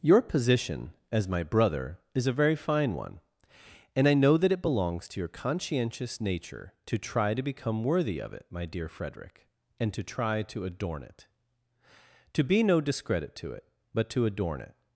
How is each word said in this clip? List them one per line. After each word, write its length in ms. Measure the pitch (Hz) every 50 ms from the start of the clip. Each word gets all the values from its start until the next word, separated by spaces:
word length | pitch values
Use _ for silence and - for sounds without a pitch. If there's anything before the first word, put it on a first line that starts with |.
| -
Your 200 | 147 180 233 247
position, 720 | - - 147 117 123 123 113 - - 80 62 60 78 - _ _ _
as 160 | 113 110 101
my 160 | 95 92 87 82
brother, 560 | 78 - 110 113 98 76 67 65 69 85 - _ _ _
is 100 | 131 120
a 80 | 131 120
very 220 | 135 147 151 160
fine 400 | 147 - - 151 151 147 123 90
one. 240 | 65 50 50 - - _ _ _ _ _ _ _ - - - - - _ _ _
And 120 | 135 135
I 80 | 143 143
know 200 | 143 135 139 156
that 160 | 160 180 185
it 80 | 185 180
belongs 480 | - 165 139 104 90 87 85 82 - -
to 100 | - 101
your 80 | 87
conscientious 920 | 82 - - - 123 151 180 - - 156 131 117 113 - - 123 117 - -
nature 540 | 110 98 92 85 - - - 53 50 - _ _ _
to 100 | - -
try 380 | 104 - - - 120 104 104 107
to 80 | 123 131
become 400 | 143 131 - - 120 110 110 113
worthy 340 | 127 165 185 165 117 85
of 160 | 67 52 53 50
it, 140 | - - _
my 160 | - 87 87
dear 240 | 80 85 87 80 78
Frederick, 580 | - - 85 71 62 - - - _ - _ _ _ _ _ _ _ _
and 140 | 117 107 -
to 80 | -
try 400 | 98 - - - 120 110 110 107
to 240 | 104 - - 113 95
adorn 380 | 95 87 92 104 87 80 71 64
it. 240 | - - - - _ _ _ _ _ _ _ _ _ _ _ _ _ - - - - - _ _ _ -
To 100 | - 143
be 200 | 131 185 220 226
no 180 | 202 180 160
discredit 540 | 147 143 135 - - - 107 85 73 - _
to 160 | - - 73
it, 120 | 60 - _ _ _ _ _ _ -
but 160 | 113 113 -
to 160 | - 127 117
adorn 360 | 110 98 104 95 82 76 65
it. 120 | 52 - _ _ _ _ _